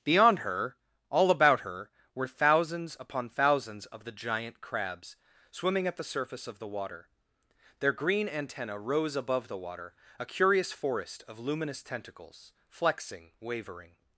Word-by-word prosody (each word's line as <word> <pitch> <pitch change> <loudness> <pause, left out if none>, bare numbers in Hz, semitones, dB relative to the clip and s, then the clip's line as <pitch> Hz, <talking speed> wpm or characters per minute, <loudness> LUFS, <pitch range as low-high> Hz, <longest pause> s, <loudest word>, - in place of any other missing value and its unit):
Beyond 200 +8 +8
her, - - -3 0.3
all 185 0 +6
about 155 -5 +8
her, - - -10 0.2
were 130 0 -2
thousands 160 +4 +3
upon 130 -1 -6
thousands 125 -6 +2
of 110 -1 -16
the 115 - -10
giant 115 +1 -5
crabs, - - -6 0.4
swimming 185 +1 0
at 180 -1 -2
the 165 - -6
surface 125 -3 -6
of 105 - -10
the 110 - -10
water. 100 -2 -8 0.7
Their 140 0 +3
green 205 +7 +1
antenna 135 - -6
rose 145 +7 -1
above 130 -3 -1
the - - -7
water, 90 -1 -11 0.3
a - - -5
curious 190 0 +3
forest - - -4
of 110 0 -15
luminous 145 +2 -4
tentacles, - - -12
flexing, 85 0 -2
wavering. 95 -8 -9
130 Hz, 150 wpm, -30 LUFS, 110-160 Hz, 0.7 s, Beyond